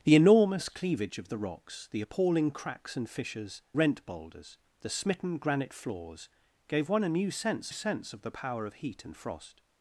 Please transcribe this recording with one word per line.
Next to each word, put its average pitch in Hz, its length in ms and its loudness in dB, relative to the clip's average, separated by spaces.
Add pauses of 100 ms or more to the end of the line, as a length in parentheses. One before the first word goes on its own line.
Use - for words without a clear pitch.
The 156 120 10
enormous 196 520 8
cleavage 151 520 -4
of 85 80 -14
the 120 100 -6
rocks, - 540 -8
the 107 100 -4
appalling 160 520 2
cracks - 440 -10
and 120 140 -4
fissures, 110 520 -8 (100)
rent 147 340 2
boulders, 82 540 -14 (220)
the - 80 -8
smitten 180 480 -4
granite 139 360 -2
floors, 85 560 -10 (380)
gave 151 200 -2
one 208 160 2
a 175 60 0
new 180 220 0
sense 175 400 -6
sense 160 420 -6
of 98 100 -16
the 117 80 -8
power 120 340 -6
of 104 100 -8
heat - 300 -10
and 80 120 -14
frost. - 460 -12 (180)